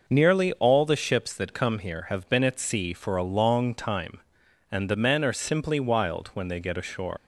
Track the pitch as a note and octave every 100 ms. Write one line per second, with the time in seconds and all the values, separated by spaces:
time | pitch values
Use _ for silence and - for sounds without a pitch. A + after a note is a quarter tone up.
0 | _ C3 D#3+ F#3+ F#3 - A#2+ C#3 D3+ D3
1 | - B2 - - F#2+ - B2 G#2+ F#2 E2
2 | - G2 - B2 C3 - - A2 F2 E2
3 | - F#2 F#2 G2 A2+ A#2+ B2 A#2 - G2
4 | D#2+ - _ _ _ _ _ G2 G2 G#2
5 | A#2+ D3 C#3+ G#2+ - D#3 D3+ D3+ B2 A2+
6 | F#2 E2+ E2+ - F2+ F2 F2 F2 - -
7 | F2+ F2